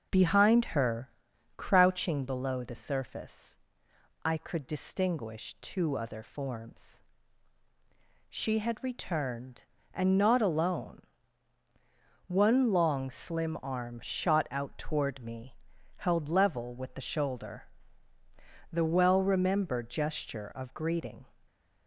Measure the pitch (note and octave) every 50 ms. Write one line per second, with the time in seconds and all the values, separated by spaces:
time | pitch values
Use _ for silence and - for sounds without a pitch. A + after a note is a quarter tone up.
0 | _ _ - F#3 F#3 D#3+ - G3+ G3+ A3 A#3 A#3+ A#3 - - D3 C3 A#2+ A2+ A2+
1 | C3 _ _ _ _ _ _ _ _ _ _ - - - G3+ F#3 F3+ F#3 F#3 -
2 | - - D3+ C#3+ C3 B2 C3 B2+ B2+ C3+ C3 B2+ B2 - A#2+ - - - C#3+ C3+
3 | B2+ - - - E2 - - - - - - _ _ _ _ _ _ _ _ _
4 | _ _ _ _ _ E3 E3 D#3 _ - - D#3+ C3+ - D#3 - - - - -
5 | F#3 F#3 F3 D3 A#2 A2 A2 A2 - - - _ - - - F#3+ E3+ D#3 C#3 G#2+
6 | A2+ A2 A2+ A2 A2+ - - - C#3 C3+ B2 A2 A2+ A#2 - - - - - -
7 | _ _ _ _ _ _ _ _ _ _ _ _ _ _ _ _ _ _ _ _
8 | _ _ _ _ _ _ - - - A3 A3 A3 G#3 A#3 A3+ - - B3+ B3 -
9 | - - F3+ D#3 C#3+ C3 A#2+ A#2 B2 C3 B2 - - _ _ _ _ _ _ -
10 | F#3 F#3+ F#3+ F#3+ G3+ G#3+ A#3+ B3 A3+ F#3 D#3 D3+ E3 F#3 F3+ C#3+ - F2+ - -
11 | _ _ _ _ _ _ _ _ _ _ _ _ _ _ _ _ _ _ _ _
12 | _ _ _ _ _ - F3 F#3+ G3+ G#3+ A#3+ C4 C4 A#3 G3 F3 E3+ D#3+ C#3+ C3+
13 | C3+ C3+ - - - - E3+ E3 E3 D#3+ D#3+ - - C#3 C3 B2 A#2+ A#2+ A#2+ A#2
14 | - - - - - F3+ D#3 D#3 - - - C#3 C#3+ C#3 - - - - D#3 D3
15 | C#3+ C#3 C3+ C3 A#2+ A2+ A#2 A#2 A2+ C3+ - - - - - - - - - -
16 | - F#3 E3+ E3+ D3+ C#3+ E3 F#3 G3 G3 C#3+ B2+ A#2 B2 B2 B2 B2+ - - -
17 | - - - D#3 D3 C#3 B2+ A#2 A2+ G2+ G2 A2 - - - - - - - -
18 | - - - - - - - - - - - - - - - E3+ E3 D#3+ E3 F3+
19 | F3+ F3+ F#3 F#3+ F#3+ G3 G3 F#3 F#3 F#3 G3 G3+ G3 - C3 A#2+ A#2 - - -
20 | D3 D#3 - - - - - A2 G#2 - - B2+ C3 B2 - - D#3 E3 E3+ E3+
21 | D3+ A2+ G#2 - C3 - _ _ - _ _ _ _ _ _ _ _